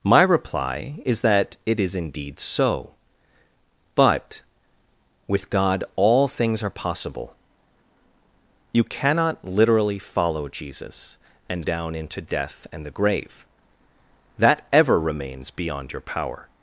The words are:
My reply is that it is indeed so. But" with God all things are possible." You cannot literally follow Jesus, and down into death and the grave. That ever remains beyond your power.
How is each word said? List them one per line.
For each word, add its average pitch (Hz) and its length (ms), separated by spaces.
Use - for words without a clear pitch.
My 165 200
reply 117 720
is 110 160
that 101 440
it 110 140
is 95 160
indeed 73 440
so. - 560
But" - 480
with - 240
God 95 320
all 120 320
things 113 360
are 101 80
possible." 71 640
You 117 100
cannot 160 600
literally 104 540
follow 80 480
Jesus, - 680
and 87 200
down 82 360
into 80 240
death 76 500
and 80 140
the 73 60
grave. 98 540
That 120 340
ever 135 300
remains 69 500
beyond 71 400
your 69 120
power. - 460